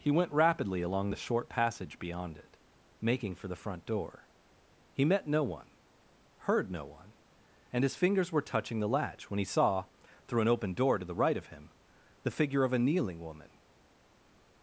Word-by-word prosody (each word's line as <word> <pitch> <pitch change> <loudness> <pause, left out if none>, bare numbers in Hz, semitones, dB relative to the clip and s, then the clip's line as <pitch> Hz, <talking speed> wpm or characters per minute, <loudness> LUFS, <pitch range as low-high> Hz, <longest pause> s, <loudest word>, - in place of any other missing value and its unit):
He 145 - 0
went 170 +4 +3
rapidly 150 - +3
along 95 +3 -1
the 100 - -2
short 120 0 -2
passage 115 -2 -1
beyond 85 -2 -7
it, - - -23 0.4
making 115 -4 0
for 90 +2 -10
the 90 - -6
front 90 -1 -8
door; 110 -2 -5 0.6
he 135 - +2
met 190 +4 +3
no 150 +1 +2
one, 135 - -5 0.7
heard - - +2
no 85 -6 -6
one, 70 - -19 0.6
and 125 +1 +1
his 135 - +1
fingers 185 -1 +3
were 150 -2 0
touching 115 -1 -1
the 105 -1 0
latch 140 -3 -2
when 100 - -1
he - - +2
saw, 95 0 +2 0.4
through 115 -1 +2
an 110 - +3
open 110 -6 +2
door 130 -3 +3
to 90 - -7
the 90 -1 -8
right - - +3
of - - -7
him, - - -18 0.5
the - - 0
figure 140 -3 +1
of 130 -1 +3
a 125 - +3
kneeling 120 - +1
woman. 80 -1 -14
115 Hz, 190 wpm, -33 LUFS, 95-140 Hz, 0.7 s, went